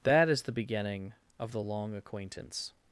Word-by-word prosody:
That 160 +4 +9
is 145 -3 +5
the 140 - -4
beginning 105 -3 -2 0.3
of 115 0 -5
the 110 - -2
long 105 0 -3
acquaintance. 100 -1 -7
105 Hz, 165 wpm, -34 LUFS, 105-120 Hz, 0.3 s, That